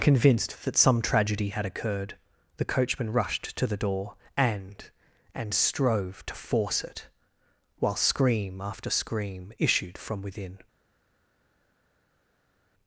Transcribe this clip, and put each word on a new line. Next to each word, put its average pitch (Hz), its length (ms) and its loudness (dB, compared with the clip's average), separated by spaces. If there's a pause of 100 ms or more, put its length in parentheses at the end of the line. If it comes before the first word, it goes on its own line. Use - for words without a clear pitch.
Convinced 131 640 4
that 127 100 -4
some 117 280 6
tragedy 104 460 2
had 104 140 -4
occurred, 98 520 -4 (420)
the - 80 0
coachman 120 480 0
rushed - 420 -2
to 127 120 0
the 104 100 -2
door 98 380 -2 (200)
and 101 540 -2 (460)
and 107 180 -4
strove 107 720 0
to - 80 -8
force - 500 -2
it, - 260 -12 (680)
while 104 180 0
scream 104 640 0
after 101 280 -6
scream 98 680 -4
issued 92 400 0
from 101 240 -6
within. 95 380 -8 (2250)